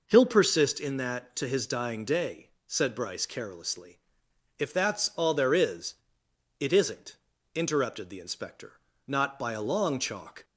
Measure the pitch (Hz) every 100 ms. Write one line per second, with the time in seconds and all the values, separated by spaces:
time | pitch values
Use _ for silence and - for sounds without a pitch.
0 | _ 220 254 220 180 160 143 - 143 135
1 | 127 123 - - 127 135 113 123 120 110
2 | 110 165 143 87 - _ _ - 139 113
3 | 110 92 - - 107 87 85 90 87 -
4 | _ _ _ _ _ - 147 180 202 202
5 | - - 165 143 131 170 135 85 - -
6 | _ _ _ _ _ _ 139 185 156 95
7 | - - _ _ _ 160 165 151 117 -
8 | 92 95 87 - 92 - - _ _ _
9 | - 139 139 - 120 110 107 190 180 131
10 | - 101 82 - -